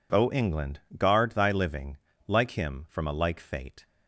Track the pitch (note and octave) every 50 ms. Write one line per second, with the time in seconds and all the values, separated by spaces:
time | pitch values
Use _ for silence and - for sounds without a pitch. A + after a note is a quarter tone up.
0 | _ _ - G2+ A#2 - - C#3 A#2 G2 D#2 D#2 C#2+ C#2 D2 - _ _ - -
1 | F#2+ F#2+ G2+ A2 A#2 A2+ - G#2+ G2+ G2+ G2 G2 F#2 E2 D2+ C#2 C2+ C#2 C#2 -
2 | _ _ _ _ _ - G2+ A2+ B2 A#2+ - G#2+ E2+ D2 C#2 C2+ D2 - _ -
3 | D#2+ D2 D2 D2+ E2+ E2+ E2+ - - - - C#2 B1+ C2 _ - _ _ _ _
4 | _